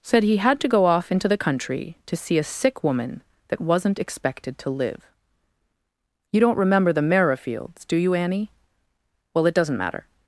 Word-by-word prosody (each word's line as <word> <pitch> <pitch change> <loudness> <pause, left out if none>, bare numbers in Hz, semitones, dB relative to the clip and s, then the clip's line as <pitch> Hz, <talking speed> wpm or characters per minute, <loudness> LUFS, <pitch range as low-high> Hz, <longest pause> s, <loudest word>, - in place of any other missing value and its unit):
Said 235 -2 +4
he 215 0 +3
had 260 +7 +3
to 320 - 0
go 215 -8 +5
off 175 +1 +2
into 185 +3 +1
the 205 0 +2
country 140 +1 -4
to - - -4
see 165 -1 0
a - - -1
sick 260 - -2
woman 125 -6 -2 0.3
that - - -4
wasn't 180 +4 +1
expected 130 -5 -6
to 135 - -6
live. 135 -1 -4 1.3
You 210 - +3
don't 235 -1 +4
remember 195 -2 +4
the 150 - 0
Merrifields, 150 -4 0
do 165 - -1
you, 180 +2 +2
Annie? 185 +4 -2 0.8
Well, 165 0 +3
it 170 - +2
doesn't 165 -7 +1
matter. - - -6
175 Hz, 180 wpm, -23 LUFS, 150-205 Hz, 1.3 s, go